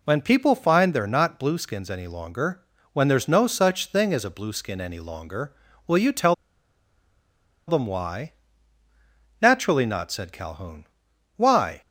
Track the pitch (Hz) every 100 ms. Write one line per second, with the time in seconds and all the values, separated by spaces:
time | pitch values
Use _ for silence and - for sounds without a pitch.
0 | - 147 - 269 196 170 165 165 185 139
1 | 101 131 165 - 135 139 - 101 95 92
2 | 90 85 82 101 156 185 _ _ _ 147
3 | 139 135 - 175 240 - 185 185 - 196
4 | 208 143 98 85 107 101 - 95 90 85
5 | 82 80 80 98 143 _ _ _ - 175
6 | 254 269 170 175 _ _ _ _ _ _
7 | _ _ _ _ _ _ - 160 113 92
8 | 87 92 156 _ _ _ _ _ _ _
9 | _ _ _ _ 226 254 - 147 117 98
10 | 85 - 90 - 82 80 90 78 - _
11 | _ _ _ - 247 240 87 - _